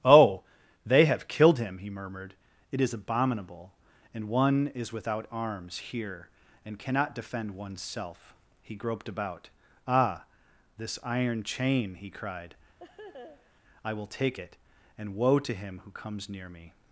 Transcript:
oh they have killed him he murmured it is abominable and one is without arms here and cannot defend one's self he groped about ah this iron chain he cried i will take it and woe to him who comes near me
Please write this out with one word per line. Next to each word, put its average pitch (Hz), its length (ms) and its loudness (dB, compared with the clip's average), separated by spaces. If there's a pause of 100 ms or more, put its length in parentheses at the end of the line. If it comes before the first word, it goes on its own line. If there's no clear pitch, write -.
oh 127 400 10 (420)
they 135 200 8
have 147 220 0
killed 151 320 6
him 95 180 -6
he 101 120 -10
murmured 95 440 -10 (380)
it 131 100 0
is 127 120 2
abominable 104 800 -2 (400)
and 110 140 -8
one 139 460 2
is 120 180 -8
without 110 400 -6
arms 107 460 -6
here 98 520 -10 (360)
and 107 140 -10
cannot 135 360 -2
defend 113 360 -8
one's 98 300 -10
self - 540 -12 (260)
he - 140 -12
groped 113 320 -6
about 98 420 -8 (380)
ah 123 360 2 (540)
this 110 260 -8
iron 120 400 -2
chain 123 520 -2
he 95 140 -14
cried 90 460 -10 (1300)
i 110 100 -6
will 104 140 -8
take - 320 -4
it 90 180 -16 (400)
and 104 180 -10
woe 127 240 4
to 135 160 -4
him 95 300 -12
who 101 60 -18
comes 104 380 -10
near 95 200 -12
me 85 260 -18 (160)